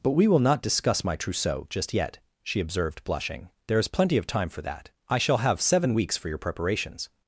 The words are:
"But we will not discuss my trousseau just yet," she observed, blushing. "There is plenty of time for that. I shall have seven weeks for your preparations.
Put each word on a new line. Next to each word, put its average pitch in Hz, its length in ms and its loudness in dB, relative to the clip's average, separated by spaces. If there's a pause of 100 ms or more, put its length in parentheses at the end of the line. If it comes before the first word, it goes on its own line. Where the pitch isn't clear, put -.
"But 139 80 4
we 170 160 6
will 185 120 6
not 131 240 4
discuss - 400 0
my 85 120 0
trousseau 71 540 -4
just - 240 -4
yet," 92 240 -2 (240)
she - 180 -4
observed, 85 440 -4
blushing. 80 460 -6 (180)
"There 110 120 2
is 110 80 0
plenty 180 300 2
of 92 80 0
time 95 240 -2
for - 140 -10
that. - 260 -8 (200)
I 127 80 2
shall 127 200 2
have 113 240 2
seven 175 340 2
weeks 107 220 0
for - 140 -8
your 78 80 -4
preparations. - 720 -4 (180)